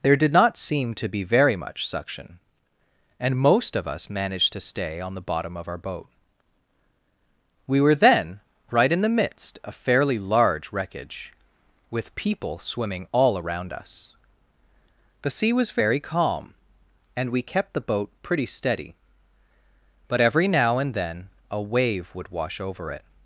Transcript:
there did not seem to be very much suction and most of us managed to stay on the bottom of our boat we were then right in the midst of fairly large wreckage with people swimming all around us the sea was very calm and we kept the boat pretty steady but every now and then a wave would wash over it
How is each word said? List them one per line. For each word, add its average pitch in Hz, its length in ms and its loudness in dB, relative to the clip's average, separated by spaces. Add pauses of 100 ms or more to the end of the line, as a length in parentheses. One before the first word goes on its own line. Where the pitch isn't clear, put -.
there 139 140 6
did 143 180 2
not 208 240 4
seem 131 380 2
to 110 140 -4
be 98 140 -4
very 117 320 4
much 71 320 -8
suction - 520 -10 (800)
and 127 180 0
most 151 380 4
of 87 120 -2
us 76 220 -2
managed 98 420 -2
to 101 80 -8
stay 85 400 -6
on 92 140 -6
the 92 80 -8
bottom 85 340 -4
of 85 120 -8
our 87 100 -6
boat 87 320 -8 (1600)
we 135 120 2
were 147 140 6
then 147 460 4 (320)
right 120 200 4
in 175 100 2
the 220 140 0
midst - 480 -2
of 104 120 -12
fairly 131 420 2
large 98 540 2
wreckage 92 600 -8 (600)
with 117 240 -6
people 98 420 -4
swimming 98 540 -6
all 123 260 4
around 85 360 -6
us - 420 -6 (1040)
the 143 80 -2
sea 220 240 0
was 247 160 2
very 139 300 2
calm 139 560 -2 (600)
and 127 140 -4
we 123 140 0
kept - 320 -4
the 143 120 -4
boat 104 240 0 (120)
pretty 147 240 -2
steady - 480 -4 (1120)
but 120 120 0
every 123 280 4
now 127 320 4
and 139 160 -4
then 87 340 -4 (220)
a 104 100 -4
wave 107 540 -2
would 90 140 -10
wash 82 300 -6
over 92 320 -6
it 69 140 -10 (200)